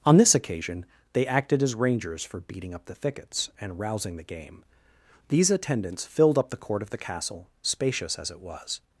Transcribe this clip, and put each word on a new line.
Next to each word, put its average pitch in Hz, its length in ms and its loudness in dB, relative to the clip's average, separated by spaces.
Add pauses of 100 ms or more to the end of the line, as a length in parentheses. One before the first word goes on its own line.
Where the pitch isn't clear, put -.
On 151 140 10
this 226 160 8
occasion 87 520 -2 (280)
they 127 140 2
acted 135 340 2
as 131 140 0
rangers 110 480 -2
for - 180 -12
beating 90 320 -12
up 87 120 -14
the - 100 -14
thickets - 640 -8
and 92 180 -10
rousing 104 380 -6
the 80 80 -12
game. 82 400 -14 (640)
These 175 240 4
attendants 110 540 -2
filled 151 340 4
up 127 100 -2
the - 140 -10
court 104 180 -4
of 107 80 -10
the 117 80 -8
castle, 87 500 -10 (140)
spacious - 560 -2
as 80 140 -8
it 87 100 -16
was. 87 400 -12 (180)